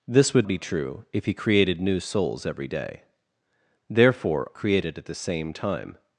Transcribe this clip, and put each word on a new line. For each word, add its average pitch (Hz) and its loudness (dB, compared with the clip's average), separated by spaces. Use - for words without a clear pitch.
This 131 4
would 117 4
be 98 -2
true 73 -6
if 104 -4
He 104 -2
created 95 2
new 95 0
souls 80 -4
every 69 -6
day. 67 -8
Therefore 110 4
created 95 0
at 85 -16
the 80 -10
same 80 -6
time. 65 -6